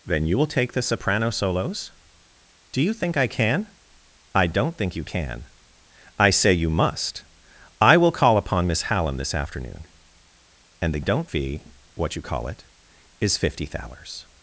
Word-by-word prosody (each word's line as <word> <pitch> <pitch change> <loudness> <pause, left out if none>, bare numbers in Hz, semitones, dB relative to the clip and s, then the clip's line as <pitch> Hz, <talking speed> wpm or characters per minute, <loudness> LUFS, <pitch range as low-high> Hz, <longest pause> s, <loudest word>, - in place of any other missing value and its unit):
"Then 80 -3 -1
you 85 +7 +1
will 150 +3 +3
take 125 -5 -1
the 125 - -1
soprano 115 -2 0
solos?" 95 -4 -3 0.8
"Do 130 - 0
you 200 +8 +1
think 175 -7 -4
I 130 -3 +3
can?" 130 - 0 0.7
"I 95 -3 +4
don't 145 - -1
think 90 -4 -4
you 80 - -6
can; 65 -8 -7 0.7
I - - +7
say - - +6
you 85 -2 0
must. 80 - -1 0.6
I 170 - +10
will 170 -1 +5
call 110 -8 +5
upon 90 -3 0
Miss 85 -1 0
Hallam 70 -5 -1
this 70 - -4
afternoon. 80 +6 -7 1.0
And 80 -2 -1
the 75 - -3
don't 150 - -1
fee 70 - -5 0.3
what - - -4
you - - -7
call - - -6
it? - - -11 0.5
is - - +2
fifty - - -3
thalers." - - -12
95 Hz, 165 wpm, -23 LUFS, 80-130 Hz, 1.0 s, I